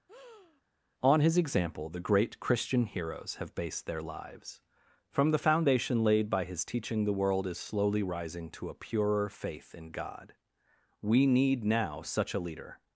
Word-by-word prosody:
On 140 +4 +7
his 165 +3 +4
example 90 - 0
the 90 +2 -7
great 100 +4 +2
Christian 125 0 +1
heroes 85 -6 -6
have - - -9
based - - -5
their 80 - -4
lives: 80 0 -11 0.5
from 140 +2 +3
the 155 -1 +1
foundation 135 -7 +3
laid 110 0 +3
by 95 -2 +1
his 90 -2 -3
teaching 110 -2 -2
the 105 - +1
world 95 -1 0
is 90 -1 -5
slowly 105 0 0
rising 85 -3 -5
to - - -8
a - - -11
purer 105 -1 0
faith 100 - -9
in 80 -1 -13
God. - - -9 0.7
We 120 +6 +5
need 130 -2 +3
now 110 -1 0
such - - -2
a - - -1
leader 85 -3 -9
105 Hz, 160 wpm, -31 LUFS, 90-125 Hz, 0.7 s, On